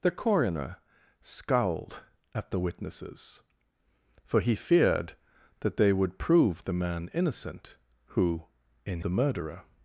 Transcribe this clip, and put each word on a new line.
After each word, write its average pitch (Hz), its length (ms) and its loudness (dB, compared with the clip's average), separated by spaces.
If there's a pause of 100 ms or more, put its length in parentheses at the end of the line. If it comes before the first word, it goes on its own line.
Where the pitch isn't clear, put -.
The 180 80 2
coroner 101 680 0 (440)
scowled - 800 -2 (320)
at 110 160 -6
the 98 100 -2
witnesses, - 840 -8 (800)
for - 180 2
he 110 140 2
feared 92 580 2 (460)
that - 180 -2
they 101 160 6
would 95 240 0
prove 143 460 2
the 90 100 -4
man 87 400 -4
innocent, - 640 -4 (280)
who, 85 420 0 (360)
in 87 180 -4
the 85 100 -4
murderer. 92 560 -2 (180)